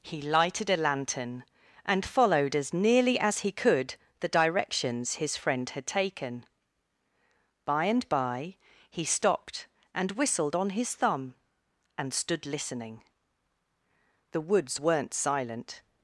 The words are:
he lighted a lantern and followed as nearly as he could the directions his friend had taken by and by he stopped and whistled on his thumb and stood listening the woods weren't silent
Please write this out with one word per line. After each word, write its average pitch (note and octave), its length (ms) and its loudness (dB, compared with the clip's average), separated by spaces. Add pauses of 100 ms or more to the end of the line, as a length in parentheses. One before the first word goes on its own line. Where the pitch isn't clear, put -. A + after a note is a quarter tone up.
he D#3+ 200 -10
lighted E3 480 0
a F#3 80 4
lantern C#3 680 -2 (400)
and F#3+ 200 0
followed D#3 500 4
as C#3+ 180 0
nearly B3 460 4
as G#3 200 0
he E3+ 120 -2
could C#3 440 2 (240)
the F3 80 -4
directions D#3+ 880 0
his D3+ 200 -4
friend B2+ 340 -2
had - 180 -10
taken C#3 580 -4 (1200)
by D3+ 200 0
and A#3 240 0
by C3 480 -2 (320)
he E3+ 160 -6
stopped - 600 0 (260)
and F#3+ 200 -2
whistled F#3+ 420 0
on G3 160 0
his A3+ 240 -4
thumb C#3 400 -2 (640)
and C3+ 160 -4
stood - 320 -4
listening B2 580 -8 (1300)
the D#3+ 100 -2
woods D#3+ 380 0
weren't D3+ 360 0
silent B2 680 -4 (220)